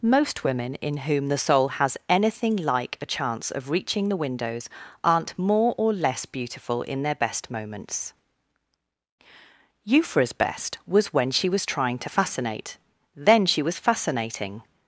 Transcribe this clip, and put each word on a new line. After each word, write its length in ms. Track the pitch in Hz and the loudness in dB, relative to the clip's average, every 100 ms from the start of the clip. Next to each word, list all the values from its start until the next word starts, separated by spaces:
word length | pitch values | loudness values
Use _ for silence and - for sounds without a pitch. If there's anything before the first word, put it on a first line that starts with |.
Most 420 | 226 269 294 - | 4 4 2 -2
women 320 | 143 127 123 | -2 -2 -4
in 220 | 135 147 143 | -6 -4 -4
whom 300 | 135 147 139 | 0 0 0
the 100 | 143 | -2
soul 300 | - 139 135 | 4 4 4
has 300 | - 135 - - | 2 0 0 0
anything 460 | 180 214 - 226 | 2 2 0 -2
like 420 | 214 151 127 123 - | 0 0 0 -2 -10
a 60 | |
chance 460 | 147 - 135 113 - | -8 -4 -2 -4 -6
of 180 | 143 131 | -8 -2
reaching 400 | 170 - 214 202 | -4 -2 -2 -2
the 60 | |
windows, 520 | 190 143 127 117 117 - - - - | -2 -4 -4 -4 -6 -10 -16 -20 -2
aren't 340 | - 165 160 - | 2 2 0 -4
more 380 | 185 214 233 - | 2 4 2 2
or 160 | 220 | 0
less 320 | 202 147 123 | 2 0 -2
beautiful 560 | - 131 120 - - 120 | -8 -8 -8 -8 -4 -4
in 220 | - 135 | -2 -4
their 100 | 147 | -2
best 380 | 147 117 - - | -2 -2 -4 -8
moments. 640 | 117 107 104 - - - _ _ _ _ _ _ _ _ _ _ _ - - - _ _ _ | -8 -8 -12 -8 -10 -10 _ _ _ _ _ _ _ _ _ _ _ -20 -20 -20 _ _ _
Euphra's 480 | 202 277 330 156 123 | 2 2 4 2 2
best 460 | - - - - - - | 0 -2 -2 -10 -12 0
was 260 | 196 214 | 0 2
when 160 | 143 127 | 0 0
she 200 | 131 185 | 0 0
was 180 | 196 - | -2 -2
trying 320 | - 127 120 | -2 -2 -2
to 100 | - | -2
fascinate. 680 | - 185 - 120 110 - - _ _ _ | 0 0 -4 -6 -6 -12 -18 _ _ _
Then 300 | 147 147 226 | 2 8 8
she 160 | 190 - | 6 2
was 160 | 147 - | 0 0
fascinating. 880 | - 233 - 131 113 - 98 104 _ _ | 0 0 -2 -2 -4 -6 -8 -8 _ _